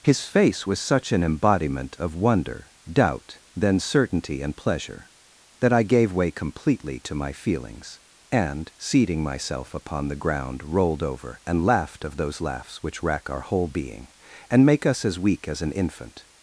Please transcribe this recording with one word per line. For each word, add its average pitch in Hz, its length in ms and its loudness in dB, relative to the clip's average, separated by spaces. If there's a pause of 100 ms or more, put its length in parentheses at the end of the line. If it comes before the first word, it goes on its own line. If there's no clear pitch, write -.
His - 220 4
face 175 420 2
was 98 140 -2
such - 320 0
an 90 140 2
embodiment 78 720 0
of 82 160 -4
wonder, 90 560 0 (200)
doubt, 82 500 0 (160)
then 95 240 4
certainty 87 600 0
and 73 140 -4
pleasure, - 560 -6 (480)
that 123 140 4
I 117 100 4
gave 110 300 4
way 87 180 2
completely 76 720 -4
to - 140 -10
my 71 180 -4
feelings, 60 680 -6 (320)
and, 80 460 -2
seating 92 480 2
myself 65 500 -6
upon 73 320 -6
the 71 80 -4
ground 71 480 -4
rolled 80 400 0
over 64 420 -8
and 85 200 0
laughed 95 400 0
of 73 100 -8
those 73 260 -4
laughs 67 400 -8
which - 220 -8
rack 76 260 -2
our 67 120 -6
whole 90 260 -2
being, 65 460 -8 (360)
and 127 160 8
make 147 220 4
us 131 180 0
as 90 140 -2
weak 90 300 0
as 76 120 -6
an 78 120 -2
infant. 73 540 -6 (160)